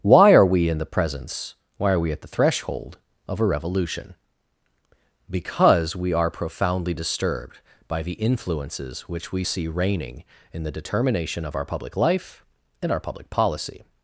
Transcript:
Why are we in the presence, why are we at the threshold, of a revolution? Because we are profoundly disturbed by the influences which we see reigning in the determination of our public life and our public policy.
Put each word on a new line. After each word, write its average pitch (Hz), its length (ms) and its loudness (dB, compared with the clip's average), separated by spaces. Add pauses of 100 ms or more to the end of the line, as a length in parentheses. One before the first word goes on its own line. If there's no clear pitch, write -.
Why 165 280 10
are 117 140 10
we 90 220 4
in 80 120 0
the 78 80 -4
presence, - 640 -4 (240)
why 101 140 2
are 92 80 4
we 82 120 0
at 73 100 -6
the - 60 -18
threshold, 85 720 -2 (300)
of 95 120 -4
a 113 60 4
revolution? 87 720 -2 (1120)
Because 90 680 2
we 90 160 -2
are 82 200 0
profoundly 90 640 -2
disturbed 78 640 -6 (280)
by 82 140 -4
the 82 120 -6
influences 78 880 -4
which - 300 -8
we 92 120 -2
see 85 260 -4
reigning 80 560 -2 (300)
in 82 100 -6
the 78 80 -4
determination 87 720 -2
of 73 100 -6
our 71 120 -4
public 78 320 -6
life 170 480 -2 (360)
and 165 120 -2
our - 80 -2
public - 280 -10
policy. - 540 -2 (200)